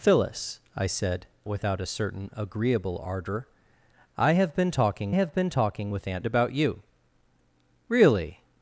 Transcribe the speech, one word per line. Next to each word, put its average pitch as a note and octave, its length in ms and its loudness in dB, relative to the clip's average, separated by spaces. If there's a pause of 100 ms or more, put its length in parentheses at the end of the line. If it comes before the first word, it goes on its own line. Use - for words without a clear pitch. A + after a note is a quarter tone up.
"Phyllis," - 580 2 (160)
I G2 120 -2
said, F#2 400 -2 (200)
without G2+ 320 -2
a F#2 60 -4
certain G2 480 -6
agreeable G#2+ 640 -2
ardor, F#2+ 500 -6 (720)
"I C#3+ 160 2
have F3+ 200 2
been F3+ 180 0
talking G#2 420 0
have F#3 200 0
been F#3 180 0
talking G#2 420 -2
with G2+ 160 -6
Aunt F#2 200 -4
About A#2+ 260 0
you." B2+ 300 -2 (1040)
"Really?" B2+ 560 4 (180)